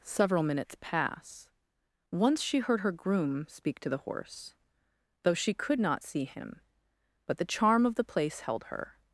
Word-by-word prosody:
Several 190 -5 +3
minutes 145 -3 -2
pass. - - -3 0.6
Once 250 - +4
she 285 - +2
heard 245 -3 +2
her 205 -1 +2
groom 165 -6 -1
speak 150 - -5
to 150 - -4
the 135 - 0
horse, - - -9 0.7
though 175 - +5
she 210 +5 +1
could 290 +5 0
not 210 - +1
see 145 -4 -4
him, 135 - -13 0.7
but - - -2
the 175 - 0
charm 225 +5 +5
of 235 - +1
the 245 - +1
place 150 -6 -2
held 115 -1 -4
her. - - -9
185 Hz, 170 wpm, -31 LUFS, 150-230 Hz, 0.7 s, though